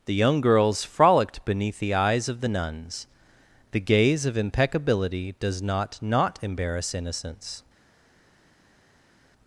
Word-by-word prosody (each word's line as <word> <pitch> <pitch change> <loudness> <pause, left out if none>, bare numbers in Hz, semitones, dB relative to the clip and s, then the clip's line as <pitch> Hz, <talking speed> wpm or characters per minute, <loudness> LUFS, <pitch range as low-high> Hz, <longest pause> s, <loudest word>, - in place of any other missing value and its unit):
The 100 - -2
young 135 +9 +3
girls 110 -4 +4
frolicked - - +4
beneath 105 0 -3
the 100 -1 -2
eyes 105 +5 +2
of 125 -2 -6
the 125 - -1
nuns; 85 -4 -6 0.7
the 110 - -2
gaze 115 +10 +4
of 130 -5 -2
impeccability 105 - -1
does 95 -2 -4
not 100 +1 -4
not 115 +4 0
embarrass 90 -4 -4
innocence. 85 -2 -8
100 Hz, 120 wpm, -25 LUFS, 95-115 Hz, 0.7 s, girls